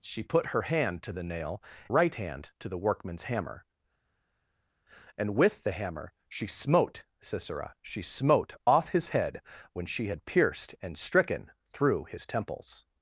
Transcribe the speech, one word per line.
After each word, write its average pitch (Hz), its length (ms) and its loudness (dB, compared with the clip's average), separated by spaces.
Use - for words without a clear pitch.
"She - 200 -8
put - 240 4
her 110 160 0
hand 104 400 0
to 104 100 -8
the 90 80 -6
nail, 85 400 -4
right 165 240 4
hand 76 460 -8
to 107 100 -8
the 90 80 -4
workman's 92 460 -2
hammer; 98 420 -4
and 104 200 -2
with 170 260 4
the 104 80 0
hammer 85 440 -6
she - 200 -6
smote - 580 2
Sisera, - 600 -8
she - 220 -8
smote 135 540 2
off 147 220 6
his 165 220 0
head 87 300 0
when 87 140 -4
she 107 220 -2
had 85 180 -6
pierced - 560 2
and 90 160 -8
stricken - 540 2
through 107 380 2
his - 200 -10
temples. - 600 -6